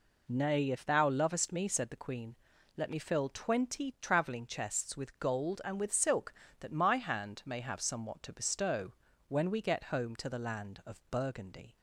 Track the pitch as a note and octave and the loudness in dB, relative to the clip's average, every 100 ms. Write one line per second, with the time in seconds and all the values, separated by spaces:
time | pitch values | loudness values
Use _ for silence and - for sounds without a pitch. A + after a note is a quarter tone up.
0 | _ _ - B2 D3 D3 C#3 B2+ - D3+ | _ _ -4 0 4 4 4 0 4 6
1 | D3+ C3 D#3+ E3+ - F3 G3 - A#2+ - | 6 4 2 2 0 0 0 0 -2 -6
2 | - B2 A2+ A#2+ _ _ _ - D#3 D#3 | -6 -6 -8 -14 _ _ _ -6 -4 -4
3 | - D#3+ C3+ - - A#3 B3+ - C#4 - | 0 2 2 -2 0 2 2 -2 -6 -6
4 | - F3 D#3+ B2 A#2+ - G#2+ - - - | 2 2 4 -6 -6 -4 -2 -2 -4 -6
5 | C3+ _ C#3 B2+ D3+ G3 - G3 G#3 - | -8 _ 2 2 2 -2 -4 -4 0 2
6 | D#4+ F#3+ - - - - - D#3 F#3 B3+ | 4 4 0 -18 -20 -14 -6 4 4 4
7 | G#3 A2 G#2 G2+ C#3 B2 B2+ - - A#2 | 2 -2 -2 -10 -6 -6 -4 -4 -2 -4
8 | A2 - - - - - G3 A#2+ F#2+ - | -6 -8 -12 -6 -4 0 0 0 -2 -12
9 | _ _ _ C#3+ F3 A3 G3+ E3 - C#3 | _ _ _ 2 2 0 2 0 0 -2
10 | A#2 A2+ C3+ B2 A#2 A2 G2+ G2 - A2 | -2 -6 -6 -4 -4 -4 -8 -12 -14 -16
11 | _ B2 C3+ B2 F#2+ E2+ A#2 _ | _ -2 -2 -6 -12 -14 -18 _